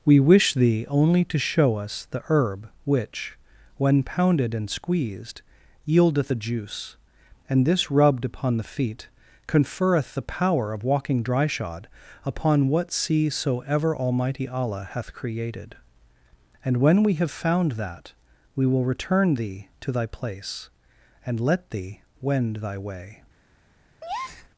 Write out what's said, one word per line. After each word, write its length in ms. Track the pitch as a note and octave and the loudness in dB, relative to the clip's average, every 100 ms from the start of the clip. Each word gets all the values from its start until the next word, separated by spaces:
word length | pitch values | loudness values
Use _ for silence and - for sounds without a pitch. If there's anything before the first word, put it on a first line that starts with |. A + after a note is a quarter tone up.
We 160 | - C#3+ | 8 6
wish 360 | C3+ G3 - | 8 6 6
thee 300 | C3 B2 A2 A#2+ | 2 2 2 0
only 340 | C#3+ D#3 F3 | 2 4 4
to 120 | F3 D3 | 2 -2
show 400 | - - C#3 G#2+ | 0 2 2 2
us 300 | G#2 - - | -6 -12 -10
the 140 | B2 - | -10 0
herb 400 | D#3 A#2 F#2+ A2 - | 2 2 -4 -14 -10
which, 480 | - C#3 G#2+ - - - _ - - - | -2 -2 -2 -10 -12 -16 _ -20 -20 -2
when 240 | C#3 C#3 | 2 2
pounded 540 | C3 - F3+ E3+ A#2 | 2 0 2 2 0
and 140 | A2+ G#2+ | -4 -6
squeezed 720 | - - F3+ A#2+ G2 A2 - _ _ - _ - | -8 -2 -2 -2 -6 -14 -18 _ _ -20 _ 2
yieldeth 440 | E3 F3 C#3+ C3+ | 4 4 2 -2
a 60 | |
juice, 600 | A#2+ A2 A#2 G2+ - - - _ _ _ - - | -4 -2 -6 -6 -12 -14 -18 _ _ _ -20 0
and 160 | C3+ | 2
this 260 | C3 F3+ - | 2 0 2
rubbed 320 | C#3 D3 C3 | 4 4 4
upon 340 | A#2+ - C3 A#2 | -6 -4 -2 -2
the 60 | |
feet 460 | A2+ - A#2+ A2+ - _ _ _ - | -4 -4 -4 -6 -16 _ _ _ 0
conferreth 680 | D#3 C#3 - F#3 F3 - | 2 2 0 2 2 0
the 60 | - | -8
power 520 | - - F#3 D#3 G#2+ | -8 -2 0 0 -2
of 120 | G#2+ | -4
walking 360 | A#2+ C#3 - B2+ | -2 -2 0 -2
dryshod 680 | A#2 B2+ D3+ - F#2 E2 - - - - | 0 0 0 -2 -8 -10 -16 -20 -20 -10
upon 440 | - - D#3 D3 C3+ | -8 -2 2 4 4
what 240 | D#3 F3 | 0 -2
sea 360 | - - D#3 D#3 | -6 -2 0 0
soever 680 | - D3 B2 C#3 D3 D#3+ D#3 | -2 -2 -4 -2 -2 -2 -2
Almighty 500 | B2+ B2 B2+ C3+ B2+ | -2 0 -2 -4 -6
Allah 420 | B2+ B2 G2 G2+ | -4 -4 -6 -8
hath 200 | B2 - | -10 -10
created; 640 | - A#2+ A2+ A#2 G#2+ G2+ - _ _ _ _ _ _ _ _ | -8 -6 -6 -6 -8 -14 -20 _ _ _ _ _ _ _ _
and 140 | C3+ B2 | -2 2
when 260 | C#3+ F#3+ | 4 4
we 120 | G#3+ | 4
have 160 | D#3 E3 | 2 -2
found 420 | - E3 F3 E3+ | -2 -2 0 0
that, 400 | A2+ G2 E2+ - _ _ _ _ | -2 -8 -10 -18 _ _ _ _
we 120 | - C3 | -2 0
will 180 | C3 | 2
return 500 | B2+ B2 - F#3+ F#3+ | 0 -4 0 2 4
thee 320 | C3 A2 F#2+ - _ | 0 -2 -8 -16 _
to 100 | - | -6
thy 140 | A#2+ | -4
place 640 | A2+ - A#2+ G2 - - - _ _ _ _ _ - | -4 -6 -8 -8 -12 -14 -16 _ _ _ _ _ -6
and 140 | A#2 | -2
let 320 | B2 F3+ _ | 0 0 _
thee 300 | G#2+ F#2 G#2 _ _ | -8 -8 -14 _ _
wend 360 | C3+ C#3 A#2 G#2+ | -2 0 -2 -4
thy 200 | G#2 G2 | -8 -8
way.' 460 | G2+ F#2 F#2 G#2 _ _ _ _ _ _ _ _ E5 G#5+ C6 - - | -8 -10 -14 -20 _ _ _ _ _ _ _ _ -12 -10 -10 -16 -20